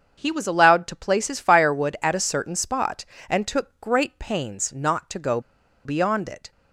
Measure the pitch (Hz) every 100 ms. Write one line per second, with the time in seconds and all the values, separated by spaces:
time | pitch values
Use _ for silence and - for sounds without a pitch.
0 | _ _ 294 320 202 170 165 175 175 -
1 | - 202 - 269 - 170 156 143 143 -
2 | 156 185 - 143 - 175 - 262 - -
3 | - - - 190 208 277 - _ 220 247
4 | 294 _ - 202 120 98 - 135 151 165
5 | _ 185 143 120 - _ _ _ - 147
6 | 185 214 180 - - _ _